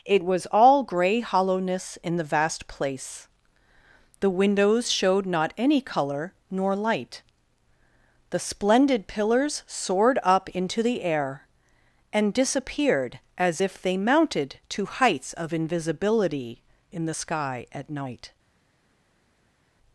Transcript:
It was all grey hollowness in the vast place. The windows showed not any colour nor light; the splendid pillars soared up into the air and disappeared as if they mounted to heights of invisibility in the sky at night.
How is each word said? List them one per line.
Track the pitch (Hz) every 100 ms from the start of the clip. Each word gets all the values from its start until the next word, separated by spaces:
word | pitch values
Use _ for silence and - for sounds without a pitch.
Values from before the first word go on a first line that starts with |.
It | - 196
was | 175 185 -
all | 202 247 285
grey | 240 175 180 226
hollowness | 226 185 190 185 185 185 - -
in | 175 170
the |
vast | 151 156 156 - -
place. | - 143 131 - - - _ _ _ _ _ _ _ _ _
The | 196
windows | 180 202 202 202 226 233
showed | - 190 190
not | 196 170 156 -
any | 254 294
colour | - - 143 143 170 _ _
nor | 190 190
light; | 196 214 180 120 - _ _ _ _ _ _ _ _ _ _ _
the | 175
splendid | - - 202 233 285 247
pillars | - 220 214 240 294 - -
soared | - - 185 226 262
up | 185 190 -
into | 185 180 226
the | 226 240
air | 180 156 135 143 _ _ _ _ _ _ _
and | 214 208
disappeared | 202 262 277 - - 294 147 127 - _ -
as | 180 156
if | 190 -
they | 185 185
mounted | 208 294 311 165 139 - _
to | -
heights | 196 - 254 143 -
of | - 165
invisibility | 165 160 175 156 151 202 226 180 147 117 120 _ _ _
in | 175
the | 160
sky | 151 - 160 139 127 -
at | 143 139
night. | 147 135 120 - _ _ _ _ _ _ _ _ _ _ _ _ _ _ _ _